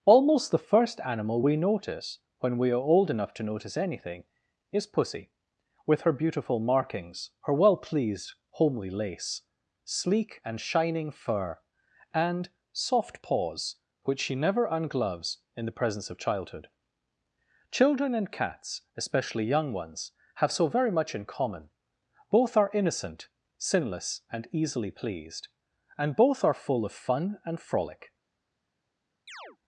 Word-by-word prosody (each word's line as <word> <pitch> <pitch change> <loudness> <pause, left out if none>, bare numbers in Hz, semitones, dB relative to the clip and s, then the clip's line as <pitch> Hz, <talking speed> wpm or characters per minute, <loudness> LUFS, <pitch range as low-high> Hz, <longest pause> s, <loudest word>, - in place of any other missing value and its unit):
Almost 265 +6 +9
the - - +4
first 230 +2 +4
animal 115 -1 -1
we 145 +3 +4
notice, 195 +5 -1 0.2
when 125 -1 0
we 125 0 +3
are 125 +2 +1
old 180 +6 +6
enough 105 -3 -2
to 115 - -8
notice 105 0 -6
anything, 85 0 -4 0.5
is 205 0 0
pussy, - - -2 0.6
with 155 -1 +4
her 165 - +5
beautiful 145 -5 -1
markings, 110 -8 -1
her 145 - 0
well 190 +7 +8
pleased, 120 - -3 0.2
homely 125 - +1
lace, 100 -3 -4 0.4
sleek 210 +4 0
and 115 -1 -6
shining 165 -2 0
fur, 95 - -4 0.6
and 175 +2 +1 0.2
soft - - 0
paws, - - -2 0.3
which 135 0 0
she 135 - -1
never 200 - +2
ungloves 135 - -2 0.2
in 115 - -5
the 115 - -5
presence 105 -5 -2
of - - -11
childhood. - - -4 1.0
Children 275 -1 +4
and 210 -5 -1
cats, - - -5
especially 110 -1 -1
young 145 +2 +1
ones, 80 -1 -7 0.2
have - - +2
so 165 -3 +3
very 245 -3 +2
much 160 -2 0
in 100 - -6
common. 80 -8 -5 0.6
Both 235 +2 +5
are 205 -1 +6
innocent, 165 - -1 0.3
sinless, - - -1
and 115 0 -7
easily 140 - -1
pleased, 85 -9 -8 0.5
and 145 0 -1
both 265 +4 +5
are - - +5
full 125 -6 -1
of 100 - -6
fun 170 +11 -2
and 165 0 -5
frolic. - - -4
145 Hz, 140 wpm, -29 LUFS, -, 1.0 s, Almost